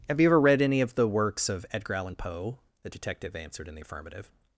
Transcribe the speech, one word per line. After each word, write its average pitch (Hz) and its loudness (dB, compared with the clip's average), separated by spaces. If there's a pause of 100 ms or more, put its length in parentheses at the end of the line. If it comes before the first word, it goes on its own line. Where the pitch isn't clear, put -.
Have 147 0
you 165 8
ever 165 8
read 139 6
any 135 2
of 123 -2
the 120 4
works 104 0
of 92 -4
Edgar 101 -6
Allan 92 -6
Poe?" 92 -8 (240)
The 101 -10
detective 90 -8
answered 80 -12
in 80 -14
the 78 -16
affirmative. 78 -14 (260)